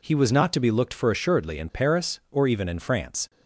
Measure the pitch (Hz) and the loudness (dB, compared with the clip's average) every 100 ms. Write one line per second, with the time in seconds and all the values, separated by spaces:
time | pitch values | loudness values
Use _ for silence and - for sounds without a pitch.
0 | - 151 123 135 170 147 123 110 113 - | 0 2 4 4 2 2 2 2 -2 0
1 | 120 101 - 165 78 76 80 - 135 170 | 0 0 0 0 0 -8 -8 -2 0 0
2 | 170 - _ 143 135 107 92 85 - 120 | -2 -10 _ 0 2 2 -2 -4 -4 -4
3 | 64 - - _ | -4 -10 -10 _